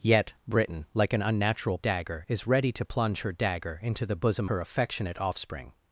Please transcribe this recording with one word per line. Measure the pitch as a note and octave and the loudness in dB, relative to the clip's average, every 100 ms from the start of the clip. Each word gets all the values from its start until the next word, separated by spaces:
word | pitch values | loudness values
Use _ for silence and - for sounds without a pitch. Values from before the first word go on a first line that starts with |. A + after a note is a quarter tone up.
Yet | A2+ A2 - - - | 6 6 4 -8 0
Britain, | G#2+ G#2+ E2 D#2 | 0 2 -4 -4
like | A2 G#2 | 2 2
an | A2 | 4
unnatural | G#2 A2 G#2 A2 A2 F2+ | 2 2 2 0 -2 -2
dagger, | A2 F2+ E2+ D#2+ - | 0 -2 -4 -10 -4
is | A#2 A2+ | -4 2
ready | C3 C3+ | 2 2
to | - | -2
plunge | - - A2+ G2 | -4 0 0 0
her | G#2+ | -4
dagger | F2 G#2 F2 F2 D#2+ | -2 -2 0 -6 -6
into | A#2 A2 G#2+ | -4 -2 -2
the | F#2+ | 0
bosom | A#2 G2 F#2+ | 2 2 0
her | F#2+ | -2
affectionate | E2+ - A#2+ - F2+ F2 | -2 -2 -2 -2 -6 -2
offspring. | F#2+ - - C#2+ B1 _ _ | -4 -4 -8 -10 -12 _ _